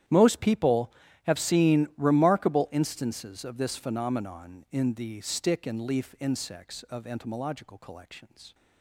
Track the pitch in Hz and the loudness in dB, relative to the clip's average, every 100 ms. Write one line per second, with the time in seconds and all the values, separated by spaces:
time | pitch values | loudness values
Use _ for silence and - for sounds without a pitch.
0 | _ 165 226 - 214 220 143 117 123 _ | _ 6 6 6 -2 2 2 2 -2 _
1 | _ _ - 156 - 170 165 151 151 - | _ _ -2 -2 2 4 6 6 2 0
2 | 143 147 165 196 175 147 - 147 151 - | 4 6 6 4 2 0 0 -2 -2 -2
3 | 123 113 104 98 131 123 131 - 135 117 | -6 -6 -12 -12 -12 -6 -6 -6 -6 -4
4 | 120 123 98 85 87 92 - 135 127 113 | -4 -4 -6 -12 -16 -20 -8 -2 -2 -2
5 | 117 104 - - 175 170 139 113 117 135 | -10 -10 -8 -4 -2 -2 -4 -6 -2 -4
6 | - - 135 127 - 90 92 - - 120 | -4 -6 -4 -4 -6 -12 -16 -18 -12 -12
7 | 117 117 123 113 139 143 113 98 - 87 | -10 -10 -8 -8 -8 -8 -14 -20 -18 -18
8 | 87 - - _ - _ _ _ | -18 -20 -20 _ -20 _ _ _